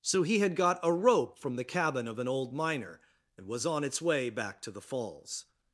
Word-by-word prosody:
So 185 -1 +4
he 215 +3 +3
had 200 -4 +3
got 180 0 +4
a 170 0 +4
rope 200 +9 +4
from 140 -3 -5
the 125 - -3
cabin 150 -4 0
of 115 +1 -8
an 125 - -2
old 130 -1 -2
miner 155 -3 -3 0.4
and 95 +1 -18
was 120 +7 -3
on 150 -3 0
its 140 +3 -1
way 145 -8 +2
back 105 - -6
to - - -9
the - - -13
falls. - - -7
150 Hz, 230 wpm, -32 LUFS, 125-175 Hz, 0.4 s, So